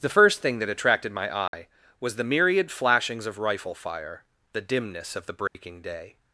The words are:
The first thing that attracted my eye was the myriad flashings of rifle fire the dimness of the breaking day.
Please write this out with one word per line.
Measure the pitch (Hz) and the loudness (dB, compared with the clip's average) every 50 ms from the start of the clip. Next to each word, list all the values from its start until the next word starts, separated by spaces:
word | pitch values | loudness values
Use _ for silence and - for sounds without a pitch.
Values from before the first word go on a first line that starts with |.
The | 147 135 | -4 4
first | - 208 208 202 - - | 8 8 8 8 6 2
thing | - 143 120 | -2 -2 0
that | 113 110 101 | 0 -2 -2
attracted | 104 - - 127 113 104 - 110 | -2 2 4 4 4 4 2 -6
my | 101 98 95 - | -6 -4 -6 -4
eye | - 101 98 92 - 85 82 _ _ _ _ _ _ _ | -2 -2 -2 -2 -4 -10 -16 _ _ _ _ _ _ _
was | 127 123 104 | -6 -4 -4
the | 113 117 | -4 -2
myriad | 120 139 156 180 180 185 196 185 - | 0 2 2 2 4 4 2 0 -2
flashings | - - 135 123 120 120 - - 117 113 107 | -6 0 4 4 4 4 4 -2 -8 -6 -6
of | 110 98 | -8 -6
rifle | 101 107 107 101 95 - 92 85 | -2 -2 -2 -2 -2 -4 -10 -10
fire | - - 85 82 80 78 78 85 - _ _ _ _ _ _ | -8 -8 -8 -8 -6 -10 -10 -14 -14 _ _ _ _ _ _
the | - 110 | -8 -8
dimness | 101 - 127 127 117 104 90 82 82 - - | -4 -2 -2 -2 -2 -4 -10 -10 -10 -8 -10
of | 98 92 | -10 -8
the | - 90 | -10 -8
breaking | - 101 98 _ - - 90 87 87 | -4 -6 -6 _ -8 -16 -16 -16 -12
day. | 85 92 87 82 82 95 _ _ _ _ | -12 -12 -10 -10 -12 -16 _ _ _ _